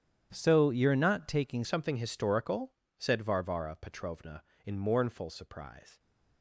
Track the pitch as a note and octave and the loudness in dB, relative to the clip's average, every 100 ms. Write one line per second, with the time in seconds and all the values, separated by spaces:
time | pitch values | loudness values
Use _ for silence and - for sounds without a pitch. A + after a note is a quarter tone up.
0 | _ _ _ - - D#3+ D3 B2 C3+ C3+ | _ _ _ -2 4 6 6 4 4 4
1 | E3 G3+ D#3 D3 C#3 B2 A2+ E3+ D#3 C3 | 2 0 -2 -4 -2 -4 -2 -4 -2 -4
2 | A#2 - G#2+ G#2+ - G#3+ C4 _ _ _ | -6 -2 2 2 0 -4 -6 _ _ _
3 | - A2+ A2 F#2+ F2+ E2+ D#2 D#2 - - | -2 0 2 0 0 -4 -4 -8 -14 -8
4 | F2+ E2 D#2+ D2+ _ _ - G2+ G2+ A#2+ | -8 -8 -12 -18 _ _ -8 -4 0 2
5 | B2 - E2 - - - C#2 A#1+ - - | 0 -4 -10 -10 -14 -14 -14 -18 -20 -20
6 | _ _ _ _ | _ _ _ _